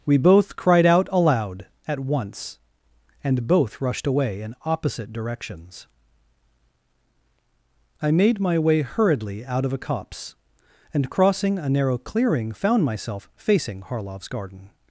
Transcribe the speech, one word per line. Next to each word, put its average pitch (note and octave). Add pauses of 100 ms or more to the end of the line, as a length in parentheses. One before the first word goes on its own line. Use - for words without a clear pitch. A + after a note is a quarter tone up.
We C#3+
both F#3
cried F3
out F3
aloud A#2 (200)
at D3
once, C3 (680)
and B2+
both D3
rushed C3
away B2+
in G#2+ (100)
opposite B2
directions. A2 (2250)
I D3+
made G3
my F3+
way D#3
hurriedly A#2+
out C3
of C3
a C3+
copse, - (560)
and C#3
crossing G3
a D3
narrow C3+
clearing, E3
found G#3+
myself G#2+
facing G#2+
Harlov's G2
garden. G2 (180)